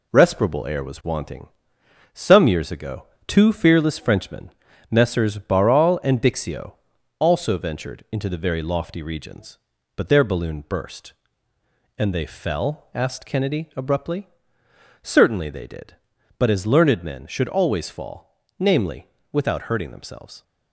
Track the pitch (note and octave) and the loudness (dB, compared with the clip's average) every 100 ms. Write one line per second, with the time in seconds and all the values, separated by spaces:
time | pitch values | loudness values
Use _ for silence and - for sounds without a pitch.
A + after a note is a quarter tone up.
0 | _ A#2+ F3 - G#2 D2+ A#1 D2 C2+ C#2 | _ 6 6 4 -2 -2 -4 -6 -6 -10
1 | E2+ D#2+ C#2+ B1 - _ _ _ _ _ | -6 -6 -6 -12 -16 _ _ _ _ _
2 | _ - - G3+ C#3+ F2 D2+ D2+ C#2 B1+ | _ -18 6 8 8 2 -2 -8 -10 -12
3 | - _ - - G#3+ G#3+ E3+ E3 D3+ - | -16 _ 0 4 4 4 4 4 2 -2
4 | - G2+ - - - _ _ _ _ A2+ | 0 0 -2 -14 -16 _ _ _ _ 2
5 | A#2+ - A2 G2+ - F#2+ G#2 C3+ E3 F3+ | 2 2 -2 -2 0 2 4 4 4 2
6 | C#3 B2+ B2+ - - D2 G1+ _ _ _ | 0 2 2 0 -10 -10 -12 _ _ _
7 | _ _ D#3+ F3 - F#2 F2 D2+ C#2 A#1+ | _ _ 0 2 0 -2 -4 -6 -10 -14
8 | _ G#2+ G2+ F2 F2+ E2 D#2+ F2 E2 F2 | _ -6 -4 -4 -2 -2 -2 -4 -4 -10
9 | D#2 D#2+ - G1+ - _ _ _ _ - | -8 -10 -10 -18 -20 _ _ _ _ -10
10 | E2+ C#3+ A#2 F2+ E2+ D#2 - F2+ - - | 2 2 4 -2 -2 -8 -6 -8 -8 -18
11 | - _ _ _ _ _ _ _ _ - | -20 _ _ _ _ _ _ _ _ -4
12 | G#2 F2 D2 - F2+ D2+ A#2 D#3 _ A#2+ | -2 -2 -6 -8 -6 -4 -4 -6 _ -6
13 | C3 - - C3+ C3+ D3+ D#3+ - C3 C#3 | -6 -8 -6 -4 -2 -4 -8 -10 -4 -4
14 | - F3+ G3+ _ _ _ _ _ _ _ | -2 -8 -10 _ _ _ _ _ _ _
15 | - - F3 G#2 D#2 C2+ A#1+ G1+ G1+ _ | 0 4 4 2 -6 -10 -14 -16 -18 _
16 | _ _ _ _ A#2+ G2+ G2+ C#3+ D#3+ G2+ | _ _ _ _ 0 0 2 4 4 2
17 | E2+ C2 C#2+ - B2+ F#3+ E3+ F#2+ - - | -4 -12 -12 -6 -4 0 0 -2 -6 -12
18 | A#1 G1+ _ _ _ _ F#3+ D#3+ F2+ B1+ | -12 -14 _ _ _ _ 0 2 0 -8
19 | _ _ _ D3 C3+ D#2 - A2+ D2 G#1+ | _ _ _ -4 -2 -6 -4 -6 -6 -12
20 | - - - - _ _ _ | -18 -18 -20 -20 _ _ _